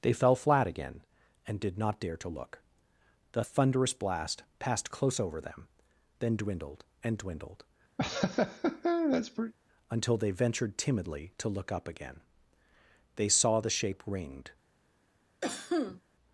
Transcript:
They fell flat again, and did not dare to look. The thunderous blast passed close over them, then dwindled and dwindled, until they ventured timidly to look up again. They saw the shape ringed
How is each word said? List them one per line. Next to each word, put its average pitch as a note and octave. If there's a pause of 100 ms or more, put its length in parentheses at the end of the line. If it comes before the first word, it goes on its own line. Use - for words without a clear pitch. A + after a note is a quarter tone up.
They B2+
fell B2+
flat C3+
again, C#2 (440)
and G#2
did F#2+
not G#2+
dare E2
to -
look. C#2+ (720)
The A2+
thunderous C3
blast E2+ (160)
passed -
close -
over D#2+
them, - (520)
then A2+
dwindled F2 (180)
and A2+
dwindled, F2+ (2250)
until A#2
they G#2
ventured A2+
timidly E2+
to A#2
look G2
up F2+
again. C#2+ (920)
They G#2
saw A2+
the G#2+
shape -
ringed D2 (1800)